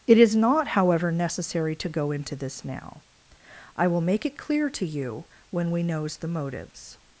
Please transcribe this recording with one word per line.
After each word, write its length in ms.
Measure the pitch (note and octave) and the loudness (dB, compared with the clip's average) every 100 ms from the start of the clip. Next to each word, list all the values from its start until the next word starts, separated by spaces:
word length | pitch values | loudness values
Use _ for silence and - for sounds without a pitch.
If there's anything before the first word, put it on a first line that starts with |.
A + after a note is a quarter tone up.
| - | 8
It 100 | A3 | 8
is 180 | A3+ | 8
not, 340 | A3 A3+ D4+ B3+ | 6 4 2 2
however, 420 | G#3 F3+ E3 E3+ | 2 4 4 2
necessary 640 | E3 F3 - D#3+ E3+ D#3+ | 0 -2 -4 -4 -4 -4
to 140 | D#3 E3 | -4 -6
go 220 | D#3 D3 | -4 -2
into 240 | C#3+ C#3+ | -4 -6
this 300 | C#3 C3+ - | -8 -8 -10
now. 360 | - C3+ - D#3 _ _ _ - - - - - | -10 -12 -14 -20 _ _ _ -20 -20 -20 -14 0
I 100 | F3 | 0
will 140 | E3+ | 2
make 240 | E3 G#3+ | 0 0
it 120 | C#4+ - | -2 -8
clear 320 | - D4 D4 | -4 -2 -2
to 160 | - | -4
you 400 | E3+ D3 B2+ A2+ - - _ | -6 -4 -6 -8 -12 -20 _
when 200 | F3 E3+ | -4 -2
we 120 | E3+ | 0
knows 340 | E3+ D#3 D#3 - | -2 -2 -4 -6
the 100 | E3 | -6
motives." 720 | E3+ C#3 B2 E2+ - - - _ _ | -4 -6 -8 -12 -18 -20 -20 _ _